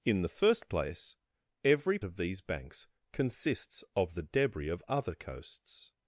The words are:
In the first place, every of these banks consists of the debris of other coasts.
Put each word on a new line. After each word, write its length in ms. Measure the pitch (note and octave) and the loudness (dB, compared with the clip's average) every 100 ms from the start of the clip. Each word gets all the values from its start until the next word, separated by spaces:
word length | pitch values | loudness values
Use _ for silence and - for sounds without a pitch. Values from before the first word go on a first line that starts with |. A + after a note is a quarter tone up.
In 200 | - G2 | 4 2
the 120 | F2 | 0
first 320 | - G#3 A#3 - | 4 4 4 0
place, 480 | E2+ D2 D2 - - _ _ _ _ | -2 0 -4 -12 -16 _ _ _ _
every 360 | C#3 C#3+ F3+ G3+ | 4 4 4 0
of 120 | F#2+ F#2+ | -2 -2
these 240 | F2+ F#2 | -2 -2
banks 460 | - D2+ C2 - - _ _ | -4 -6 -6 -16 -18 _ _
consists 720 | - C3 - D#3+ B2 - - - - | -2 0 0 0 -2 -4 -12 -4 0
of 180 | F2 | 0
the 80 | E2+ | -2
debris 460 | D2+ C3+ C3+ D#2 D2 | -2 2 2 0 -2
of 160 | F2 - | -4 0
other 300 | C#3 - D#2+ | -2 -2 -8
coasts. 800 | - C2 - - - - - _ | -10 -10 -10 -16 -12 -12 -12 _